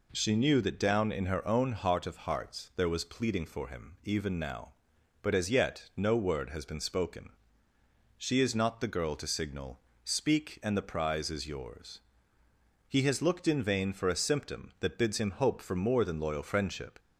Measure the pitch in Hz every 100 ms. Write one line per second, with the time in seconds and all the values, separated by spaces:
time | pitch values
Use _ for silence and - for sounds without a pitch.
0 | _ - - 107 143 139 95 - 101 104
1 | 110 95 92 92 - 117 131 107 95 90
2 | 90 - - 71 - - - - 90 82
3 | - - 113 92 78 - 65 64 57 -
4 | - 104 98 87 73 58 - _ _ _
5 | _ _ 104 98 87 123 80 - - -
6 | 104 117 92 76 65 80 - 80 - 92
7 | 85 - - _ _ _ _ _ _ _
8 | _ _ - 127 131 110 113 113 113 90
9 | 80 73 76 - 78 69 67 - _ _
10 | - - - 151 151 - 107 101 - 85
11 | 78 78 76 78 71 69 60 - - -
12 | _ _ _ _ _ _ _ _ _ 135
13 | 135 123 151 175 165 147 104 98 98 95
14 | 92 87 - 147 - 60 - _ 92 -
15 | 117 - 104 - 131 - - 90 104 127
16 | 90 80 78 73 - 101 95 - 60 -
17 | _